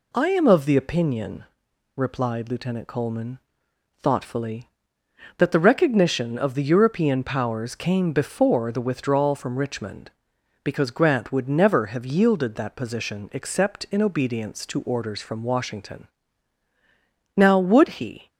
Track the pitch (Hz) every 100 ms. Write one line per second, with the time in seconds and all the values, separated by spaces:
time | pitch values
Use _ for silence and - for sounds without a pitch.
0 | _ - 320 381 294 175 139 135 - 165
1 | 160 117 95 - - _ _ _ _ -
2 | 127 - 123 117 117 123 123 117 - 123
3 | 117 113 117 131 _ _ _ _ _ _
4 | 147 123 - 120 113 113 - _ _ _
5 | _ _ - - 175 170 180 277 330 214
6 | 175 - 117 117 139 127 139 180 220 220
7 | 151 131 127 135 120 113 120 - 170 190
8 | 180 131 - - 269 147 117 120 120 127
9 | - 139 143 143 127 123 143 - 98 85
10 | - _ _ _ _ _ - 139 131 -
11 | 160 131 - 135 127 143 208 160 104 120
12 | 127 156 233 196 127 113 107 - 123 117
13 | - 104 104 131 - - 202 - - 202
14 | 208 160 127 117 107 - - 147 - 120
15 | 110 101 - 113 117 123 120 107 - -
16 | - _ _ _ _ _ _ _ _ _
17 | _ _ _ - 196 190 180 240 339 -
18 | 110 - -